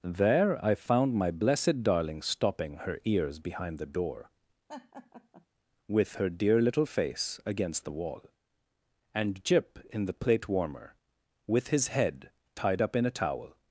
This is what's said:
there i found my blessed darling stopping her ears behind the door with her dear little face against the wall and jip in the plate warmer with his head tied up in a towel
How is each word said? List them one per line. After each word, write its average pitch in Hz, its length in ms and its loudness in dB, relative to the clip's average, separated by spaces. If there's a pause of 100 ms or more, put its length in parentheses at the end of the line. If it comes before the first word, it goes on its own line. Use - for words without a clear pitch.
there 110 600 4
i 107 80 4
found 123 400 2
my 95 160 2
blessed 120 540 0
darling 82 400 2
stopping 80 540 -2
her - 280 -6
ears 82 320 0
behind 85 400 -6
the 78 80 -6
door 73 460 -6 (1600)
with 104 260 2
her 98 140 0
dear 104 320 4
little 123 240 2
face - 640 -4
against 98 380 -4
the 76 80 -8
wall 78 320 -8 (880)
and 101 300 -2
jip - 340 2 (120)
in 107 160 -2
the 90 80 -4
plate 113 340 0
warmer 82 480 -2 (500)
with 117 220 2
his 143 200 2
head 82 420 -2 (260)
tied 95 260 0
up 107 140 0
in 120 100 2
a 123 60 -2
towel 69 440 -4 (140)